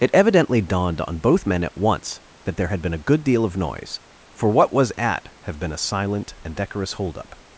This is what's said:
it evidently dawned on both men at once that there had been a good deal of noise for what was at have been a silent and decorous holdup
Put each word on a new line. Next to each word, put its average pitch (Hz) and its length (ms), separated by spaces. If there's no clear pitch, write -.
it 131 140
evidently 185 460
dawned 90 400
on 80 180
both 120 280
men 90 160
at - 140
once - 460
that 85 120
there 90 120
had 92 120
been 82 140
a 82 40
good 147 240
deal 123 220
of 95 140
noise 69 420
for - 160
what 123 240
was 120 240
at 110 320
have 76 180
been 80 120
a 76 60
silent 101 640
and - 140
decorous 101 380
holdup - 420